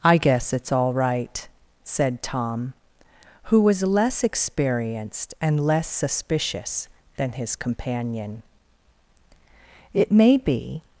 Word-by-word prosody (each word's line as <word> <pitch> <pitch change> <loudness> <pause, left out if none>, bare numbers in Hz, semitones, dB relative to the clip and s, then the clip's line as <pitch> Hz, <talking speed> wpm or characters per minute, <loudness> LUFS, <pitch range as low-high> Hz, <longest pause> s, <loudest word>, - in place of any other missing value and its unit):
"I 170 0 +8
guess 135 -6 +2
it's 130 +1 -4
all 130 -1 +2
right," 125 -2 -2 0.4
said 130 -4 -2
Tom, 120 0 -4 0.7
who 220 0 +5
was 205 -2 +4
less 210 +7 +2
experienced 120 - -2
and 150 -2 +1
less 160 +1 +2
suspicious 150 - -2 0.3
than 130 -3 -3
his 120 -3 -4
companion. 115 -2 -6 1.5
"It - - +2
may 220 +5 +8
be 155 - -3
130 Hz, 110 wpm, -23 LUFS, 120-160 Hz, 1.5 s, I